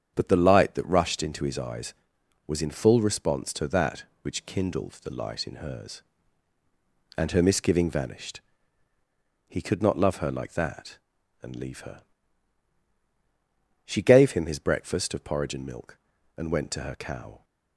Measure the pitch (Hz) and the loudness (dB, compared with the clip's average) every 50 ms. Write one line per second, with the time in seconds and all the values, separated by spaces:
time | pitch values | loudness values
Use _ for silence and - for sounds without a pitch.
0 | _ _ _ - - - 98 90 87 92 98 98 82 - _ 71 - - 87 90 | _ _ _ -6 0 2 4 6 8 8 8 8 6 4 _ -6 -4 2 2 2
1 | 82 - - - 78 78 73 - 80 71 64 69 64 60 58 58 60 - - _ | 2 2 -4 -6 -6 -8 -6 -4 -6 -4 -4 -6 -8 -8 -10 -10 -10 -12 -16 _
2 | _ _ _ _ _ _ _ _ _ - 76 73 80 73 - - - 110 117 120 | _ _ _ _ _ _ _ _ _ -6 -4 -4 -4 -6 -6 4 6 6 6 6
3 | 104 104 - - _ 85 71 65 - - - - 78 69 92 92 80 58 - - | 4 2 -2 -2 _ -2 -2 -2 -4 -10 -6 -6 -4 0 2 2 2 0 -4 -8
4 | - _ _ _ _ 71 - - _ - - 98 95 92 82 64 50 50 - - | -18 _ _ _ _ -8 -8 -8 _ -6 -4 -4 -2 -2 -4 -6 -8 -8 -14 -14
5 | - - 64 62 57 52 57 - - - - 64 82 73 65 55 50 - - - | -14 -12 -10 -8 -8 -8 -8 -10 -10 -12 -10 -10 -10 -10 -10 -12 -14 -16 -18 -20
6 | _ _ _ _ _ _ _ _ _ _ _ _ _ _ _ _ _ _ _ _ | _ _ _ _ _ _ _ _ _ _ _ _ _ _ _ _ _ _ _ _
7 | _ _ - - 82 76 - 90 87 95 95 - - - 87 87 87 85 - 78 | _ _ -6 -4 -4 0 2 4 4 4 2 2 0 2 2 2 2 0 -2 -4
8 | 65 60 - - - - - - _ _ _ _ _ _ _ _ _ _ _ _ | -6 -6 -10 -14 -14 -16 -16 -16 _ _ _ _ _ _ _ _ _ _ _ _
9 | _ _ _ _ _ _ _ _ _ _ - 92 - - - 85 104 104 - 76 | _ _ _ _ _ _ _ _ _ _ -8 -8 -2 -2 -2 2 2 2 4 4
10 | 95 98 - - 85 69 65 64 60 - - 87 82 73 - - - - - _ | 2 2 2 0 -6 -4 -4 -6 -10 -6 -4 -4 -4 -4 -6 -12 -18 -20 -20 _
11 | _ _ _ _ _ _ _ _ 64 62 64 60 65 65 65 - - - 52 - | _ _ _ _ _ _ _ _ -16 -14 -12 -10 -10 -10 -12 -12 -16 -16 -16 -18
12 | _ _ _ _ _ _ _ _ _ _ _ _ _ _ _ _ _ _ _ _ | _ _ _ _ _ _ _ _ _ _ _ _ _ _ _ _ _ _ _ _
13 | _ _ _ _ _ _ _ _ _ _ _ _ _ _ _ _ _ - - 107 | _ _ _ _ _ _ _ _ _ _ _ _ _ _ _ _ _ -6 -6 0
14 | 92 - 123 135 143 131 - 90 80 78 76 71 _ - 78 - - - - 90 | 8 8 10 10 10 6 2 -4 -4 -4 -6 -4 _ 0 0 0 -2 -6 -6 -4
15 | - - - 73 _ - 76 73 71 67 - 67 67 67 62 57 - - - _ | -4 -4 -8 -10 _ -4 -4 -4 -4 -4 -6 -8 -8 -10 -12 -12 -16 -18 -20 _
16 | _ _ _ _ _ _ _ - 80 80 82 78 67 - - 73 67 69 65 _ | _ _ _ _ _ _ _ -10 -4 -2 -2 -2 -2 -4 -8 -8 -8 -10 -10 _
17 | - - 71 60 55 52 53 - _ _ _ _ _ _ _ | -10 -10 -10 -10 -12 -16 -20 -20 _ _ _ _ _ _ _